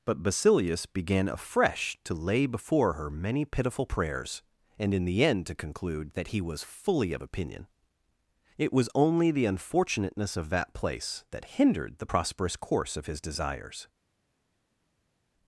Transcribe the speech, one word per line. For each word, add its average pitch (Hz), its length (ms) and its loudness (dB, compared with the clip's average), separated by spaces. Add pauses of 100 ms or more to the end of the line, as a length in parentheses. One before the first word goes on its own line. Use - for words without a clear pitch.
But 82 200 0
Basilius 95 600 4
began 95 420 2
afresh - 760 0
to - 80 -4
lay 95 320 2
before 117 480 2
her 76 160 -6
many 101 360 -2
pitiful 127 400 -2
prayers, 73 580 -2 (360)
and 101 160 2
in 90 120 2
the 92 180 4
end 104 240 2
to 80 80 -6
conclude 76 560 -6
that 90 160 -6
he 107 140 -2
was 82 220 -6
fully 123 500 -2
of 67 100 -6
opinion 73 460 -8 (880)
it 147 160 -2
was 127 220 4
only 165 340 6
the 139 160 2
unfortunateness 101 880 0
of 80 140 -4
that 90 240 -2
place - 560 -6
that - 280 -10
hindered 123 420 2
the - 80 -8
prosperous 90 500 0
course - 400 -2
of 73 100 -6
his 78 140 -6
desires. 73 680 -6 (1600)